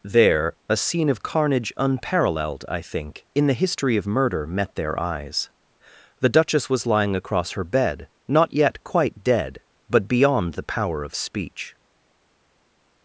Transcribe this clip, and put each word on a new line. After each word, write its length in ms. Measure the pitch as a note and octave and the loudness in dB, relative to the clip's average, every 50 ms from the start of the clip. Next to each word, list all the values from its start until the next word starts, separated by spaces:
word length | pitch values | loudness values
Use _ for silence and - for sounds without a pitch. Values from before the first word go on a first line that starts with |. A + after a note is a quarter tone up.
| - | -12
There 500 | G2+ F#2+ A#2 A2+ F#2+ E2 D2+ D#2 E2 - _ _ | 4 6 6 6 6 6 4 0 -2 -4 _ _
a 100 | - A2 | -2 -2
scene 320 | - - - - E3+ D#3+ D3+ | -2 0 -4 -2 0 0 0
of 120 | B2+ - | 0 0
carnage 500 | - - - D#3+ D3+ D3 C#3 B2+ A2+ - - | -4 -2 0 0 2 2 2 0 -2 -4 -4
unparalleled, 880 | - C3+ C3+ C3+ B2 - - F#3 F3+ C#3 G2 E2 D#2 D2+ D#2 C#2+ C#2+ - | -2 -2 -2 -2 -4 -4 -2 0 0 2 2 0 0 -2 -4 -6 -8 -8
I 140 | - F2 F2 | -6 -6 -6
think, 460 | E2+ - - E2 D2+ D2+ - - _ _ _ | -6 -6 -6 -6 -6 -6 -14 -16 _ _ _
in 100 | C#3+ D3 | 2 2
the 80 | C#3+ B2+ | 2 2
history 440 | A2 F3+ F3+ - - - C3 A#2 | 0 0 -2 -2 -2 0 0 0
of 100 | G#2 E2+ | 0 0
murder 400 | G2+ G#2 C3 C3+ A#2+ F#2 D#2+ D2+ | 0 0 0 0 0 0 -2 -4
met 260 | D#2 F2 G2 G2+ - _ | -2 -2 -2 -2 -2 _
their 260 | - E2 D2+ - - | -4 -4 -2 -2 -2
eyes. 520 | E2+ F2 E2 D2 D2 C#2 - - - - _ _ _ _ _ _ _ - - - - _ _ _ | -2 -4 -4 -6 -8 -6 -8 -8 -8 -8 _ _ _ _ _ _ _ -20 -20 -20 -20 _ _ _
The 80 | B2+ B2+ | 0 4
duchess 420 | G#2+ D#3 D#3+ - - D3 - - | 4 4 4 4 0 -2 0 0
was 160 | C3 A#2+ - | -2 -2 0
lying 280 | A#2+ A2 G#2+ G#2 G2+ G2 | 2 2 2 2 2 0
across 360 | F#2 - - G#2 F#2 E2+ - | -2 -2 0 -2 -2 -2 -2
her 120 | - G#2 F2+ | -6 -6 -6
bed, 440 | E2+ G2 C3 B2+ F#2 C#2+ D2+ - _ _ _ _ | 0 0 0 0 0 -2 -6 -12 _ _ _ _
not 240 | - C3+ D#3 E3 - | 2 2 2 2 2
yet 320 | - D3 D3 - - - _ | 2 2 2 2 0 -4 _
quite 400 | - - F3 D3+ A#2+ - G#2 - | -2 0 0 0 0 -4 -2 0
dead, 360 | B2 B2 G#2 D#2 C2+ C2+ - _ _ _ _ _ | 2 2 2 0 -4 -8 -14 _ _ _ _ _
but 200 | - A#2 A#2 F#2+ | 0 0 0 2
beyond 480 | G#2 B2 B2 C3 C#3+ C#3 A#2 F2+ E2+ D2+ | 2 2 4 4 4 4 2 0 -2 -4
the 100 | - - | -6 -8
power 400 | - - A#2+ G#2+ F2+ E2 D2+ D2 | -6 -4 -4 -2 -2 -2 -4 -6
of 100 | D2 - | -8 -8
speech. 600 | - - - - G#2+ F2 - _ - - - - _ _ _ _ _ _ _ _ _ _ _ _ _ _ _ _ _ _ _ _ _ _ _ _ _ | -10 -10 -8 -6 -8 -8 -8 _ -14 -14 -14 -16 _ _ _ _ _ _ _ _ _ _ _ _ _ _ _ _ _ _ _ _ _ _ _ _ _